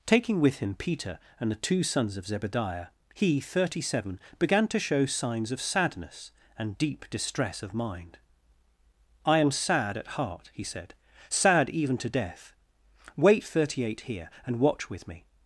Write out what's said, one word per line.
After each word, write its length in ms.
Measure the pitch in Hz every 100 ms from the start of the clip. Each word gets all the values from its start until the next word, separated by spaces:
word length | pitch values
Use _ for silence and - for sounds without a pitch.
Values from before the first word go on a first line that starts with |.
Taking 360 | - 233 233 196
with 160 | 143 -
him 180 | 101 98
Peter 400 | - 151 - 85 - _
and 120 | 113
the 40 | 107
two 280 | - 185
sons 320 | 170 147 110 98
of 100 | 92
Zebediah, 600 | 104 104 123 104 87 85 _ _
he 260 | - 196 143
thirty 420 | - 180 175 170
seven 360 | - 131 98 92 - -
began 280 | 170 196 220
to 120 | 214
show 260 | - 143 139
signs 460 | - 127 117 110
of 80 | 127
sadness 720 | - 202 175 95 80 - - _ _ -
and 200 | 110 98
deep 280 | 151 - -
distress 520 | 110 - - 110 -
of 120 | 101
mind. 440 | 107 117 87 87 - _ _ _ _ _ _ _ _ _ _ -
"I 140 | 160
am 120 | 147
sad 460 | 139 - 165 104 104
at 180 | -
heart," 360 | - 120 87 -
he 100 | -
said, 320 | 101 92 87 - _ - -
"sad 400 | - 196 170 135
even 280 | 160 143 123
to 120 | 120
death; 460 | 131 85 - - _ _ _ _ _ -
wait 280 | - 175 214
thirty 320 | - 165 147
eight 260 | - 113 110
here, 280 | - 101 82 -
and 140 | - 120
watch 280 | 143 143 -
with 200 | 95 -
me." 180 | 82 _ _